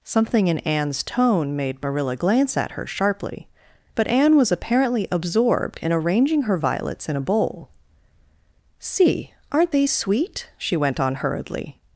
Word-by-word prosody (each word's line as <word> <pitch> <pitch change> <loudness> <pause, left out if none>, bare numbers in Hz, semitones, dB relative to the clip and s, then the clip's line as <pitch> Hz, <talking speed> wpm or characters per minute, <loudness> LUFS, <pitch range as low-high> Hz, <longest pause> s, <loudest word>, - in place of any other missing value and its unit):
Something 225 -3 +2
in 165 -2 +1
Anne's 150 -3 -1
tone 195 - +1
made 135 -2 -4
Marilla 140 -2 -2
glance 240 - +1
at - - -1
her - - -7
sharply, 200 +1 -3 0.5
but 220 - +1
Anne 285 +6 +5
was 255 -8 +5
apparently 240 +4 +1
absorbed 180 +7 0
in 165 - -1
arranging 225 - +2
her 205 -6 0
violets 135 -6 -3
in 155 - -2
a 140 - -2
bowl. 205 +10 -1 1.1
"See, 370 -3 +1 0.2
aren't 330 +2 +2
they 280 -1 +3
sweet?" 275 - -1
she 175 - -2
went 140 -3 0
on 135 -1 0
hurriedly. 135 - -5
195 Hz, 150 wpm, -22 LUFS, 150-250 Hz, 1.1 s, Anne